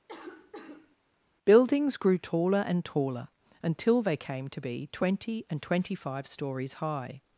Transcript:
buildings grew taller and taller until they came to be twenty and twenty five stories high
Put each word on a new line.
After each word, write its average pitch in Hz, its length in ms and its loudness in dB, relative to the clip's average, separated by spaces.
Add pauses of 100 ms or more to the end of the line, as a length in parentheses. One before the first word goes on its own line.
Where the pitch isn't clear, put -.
(1500)
buildings 254 500 6
grew 185 220 4
taller 180 420 2
and 175 240 0
taller 135 440 -2 (340)
until 226 400 2
they 160 140 0
came 135 320 -8
to - 120 -10
be 135 320 -8
twenty 196 580 -2
and 147 120 -4
twenty 180 340 -2
five 139 320 -8
stories 131 480 -6
high 139 460 -6 (160)